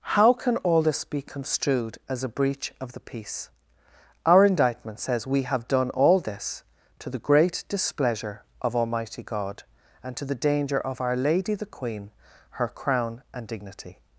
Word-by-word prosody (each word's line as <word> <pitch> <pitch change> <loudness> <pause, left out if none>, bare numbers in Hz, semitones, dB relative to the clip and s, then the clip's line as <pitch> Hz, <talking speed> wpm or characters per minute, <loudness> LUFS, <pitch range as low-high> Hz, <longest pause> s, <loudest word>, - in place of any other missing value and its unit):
How 215 +4 +6
can 245 -1 0
all 165 -2 +3
this 155 -2 +1
be 145 - -4
construed 135 -4 -1
as 130 -1 -3
a 130 - -2
breach 135 +3 -1
of 125 -1 -8
the - - -12
peace? 110 -3 -8 0.8
Our 180 +4 +10
Indictment 125 - +2
says 120 -4 -2
we 135 0 +1
have 125 -2 -3
done 130 -2 +2
all 140 +8 +6
this, 105 - -6 0.3
to - - -9
the - - -5
great 155 +4 +4
displeasure 120 - -1 0.2
of 120 -2 -1
Almighty 115 -2 -2
God, 100 -2 -5 0.4
and 125 0 -9
to 145 - -4
the 140 0 -2
danger 145 +1 +1
of 130 -1 -5
our 125 0 0
Lady 170 +10 +1
the 210 +1 -6
Queen, 110 - -7 0.4
her - - -1
crown 125 -3 -2
and 125 -3 -9
dignity. 105 -3 -11
130 Hz, 170 wpm, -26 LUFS, 115-145 Hz, 0.8 s, Our